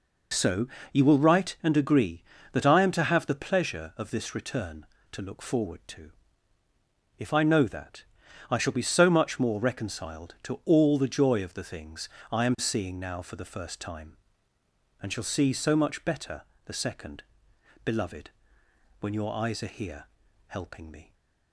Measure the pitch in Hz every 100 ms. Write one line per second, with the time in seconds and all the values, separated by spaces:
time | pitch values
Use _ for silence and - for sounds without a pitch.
0 | _ _ _ - 110 92 123 - - 139
1 | 139 143 156 180 185 - 165 151 139 147
2 | 95 85 _ - - 135 143 165 190 175
3 | 151 165 - 165 - 190 165 85 80 -
4 | 110 113 - 113 - 135 90 80 - _
5 | _ - 95 101 - 127 98 80 - -
6 | 78 _ _ _ _ _ _ _ _ _
7 | _ _ 104 151 156 160 117 76 - -
8 | - _ _ - - 120 - 120 110 -
9 | 180 165 - - 123 104 123 117 107 -
10 | 82 80 85 - - 123 - 156 151 147
11 | 131 - 135 113 92 - 90 87 78 80
12 | - - - 113 123 123 - 117 92 92
13 | 92 90 87 - 92 104 82 - - 80
14 | 78 - _ _ _ _ _ _ _ _
15 | 101 - 110 - 139 - - 156 151 -
16 | - 151 - 78 _ _ - - 123 -
17 | - 73 _ _ _ _ _ _ - 113
18 | 90 78 - _ _ _ _ _ _ _
19 | 101 107 104 110 117 107 104 - 95 73
20 | - _ _ _ _ 98 87 - 80 78
21 | - _ _ _ _